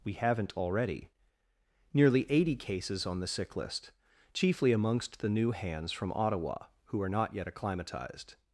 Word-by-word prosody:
We 105 - -4
haven't 115 -4 0
already 95 +7 -1 0.8
nearly 140 -2 +7
eighty 155 0 +5
cases 95 -4 -4
on 90 -1 -3
the 90 - -4
sick 90 - -3
list, - - -5 0.4
chiefly 170 -9 +4
amongst 110 +1 +1
the 110 - -1
new 115 +3 +3
hands 85 -5 -5
from 95 -2 -4
Ottawa 110 -6 -1 0.2
who 105 - -3
are 95 - -1
not 110 +1 0
yet 95 -3 -5
acclimatized. 90 -1 -7
105 Hz, 155 wpm, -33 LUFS, 95-120 Hz, 0.8 s, nearly